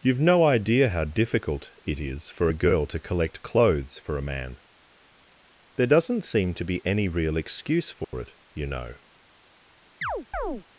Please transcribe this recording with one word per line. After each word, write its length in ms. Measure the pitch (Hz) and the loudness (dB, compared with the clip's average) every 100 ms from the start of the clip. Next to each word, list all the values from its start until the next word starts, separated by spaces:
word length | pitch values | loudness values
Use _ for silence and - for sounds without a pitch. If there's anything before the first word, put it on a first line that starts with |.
You've 160 | 131 127 | 2 4
no 240 | 160 180 | 4 6
idea 460 | 160 123 101 120 131 | 6 4 2 4 4
how 160 | 87 | 2
difficult 680 | 76 78 - 113 - 71 - - | -2 0 0 0 -2 -6 -8 -10
it 160 | - 71 | -6 -4
is 280 | 69 67 - | -4 -8 -12
for 220 | - 82 | 0 0
a 60 | |
girl 320 | 80 87 87 73 | 4 2 2 0
to 140 | 80 | -6
collect 420 | - 90 82 - | -4 -2 -2 -4
clothes 560 | - 117 117 76 67 - | -2 2 4 2 -4 -12
for 200 | - 73 | -6 -6
a 100 | 71 | -4
man. 280 | 67 64 62 _ _ _ _ _ _ _ _ _ _ _ - | -6 -8 -14 _ _ _ _ _ _ _ _ _ _ _ -2
There 160 | 123 | 4
doesn't 320 | 151 165 240 | 4 4 -4
seem 300 | - 113 90 | 0 0 0
to 100 | 87 | -2
be 220 | 87 90 90 | -4 -2 0
any 240 | 101 98 | 0 0
real 260 | 85 80 80 | 0 0 -2
excuse 560 | - - - 165 - | -4 -8 -2 -2 -2
for 300 | - - - | -10 -10 -8
it, 100 | - _ _ | -12 _ _
you 120 | - 71 | -8 -6
know. 340 | 65 60 60 _ _ _ _ _ _ _ _ _ _ - 554 - 719 440 240 - | -6 -8 -14 _ _ _ _ _ _ _ _ _ _ -8 -8 -8 -8 -6 -8 -12